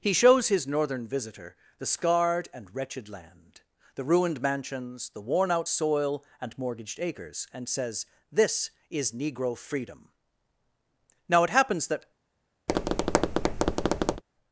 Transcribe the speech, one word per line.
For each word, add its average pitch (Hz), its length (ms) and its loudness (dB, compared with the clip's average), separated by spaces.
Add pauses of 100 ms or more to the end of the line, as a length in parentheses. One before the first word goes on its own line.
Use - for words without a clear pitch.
He 202 120 0
shows 247 340 8
his 175 180 2
Northern 135 420 0
visitor 107 480 -6 (220)
the - 80 -8
scarred 170 640 2
and 101 220 -14
wretched 127 340 -6
land; 87 540 -16 (320)
the 135 100 -6
ruined 165 380 2
mansions, 127 680 -4
the 107 120 -12
worn 170 300 0
out 170 180 0
soil 147 560 0 (160)
and 120 180 -10
mortgaged 120 440 -6
acres, 98 520 -8
and 127 140 -8
says, 120 380 -4 (260)
This - 400 2 (180)
is 143 220 -4
Negro 123 460 -4
freedom! 117 560 -8 (1120)
Now 170 160 6
it 170 60 2
happens 208 400 2
that 156 160 -2 (2500)